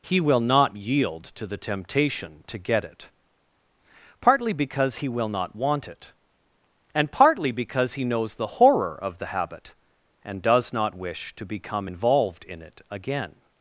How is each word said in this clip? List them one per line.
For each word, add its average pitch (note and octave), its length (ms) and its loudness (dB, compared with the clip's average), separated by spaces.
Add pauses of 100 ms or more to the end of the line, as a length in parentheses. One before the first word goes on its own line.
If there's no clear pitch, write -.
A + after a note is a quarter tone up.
He F#3 160 2
will D3 200 4
not B2 360 4
yield G2+ 480 -2 (120)
to A2 120 -8
the G2 100 -6
temptation F#2+ 880 -4
to - 100 -10
get G#2 260 0
it, - 280 -18 (1080)
partly A#3+ 340 2
because C#3 440 -2
he D3 100 -4
will A#2 220 -2
not F#2 260 -4
want C#3 320 -2
it, - 260 -18 (800)
and D3+ 180 0
partly B3+ 400 4
because B2 420 -2
he C#3 100 -6
knows A#2 320 -2
the A2 120 -4
horror D#3 540 4
of F2+ 180 -4
the - 80 -8
habit F2 480 -6 (480)
and G2 180 -10
does A#2+ 320 4
not G#2+ 220 0
wish F2+ 400 -8
to A2 100 -10
become G2+ 420 -6
involved G2 600 0
in F2 160 -14
it - 280 -20
again. G#2 460 -6 (260)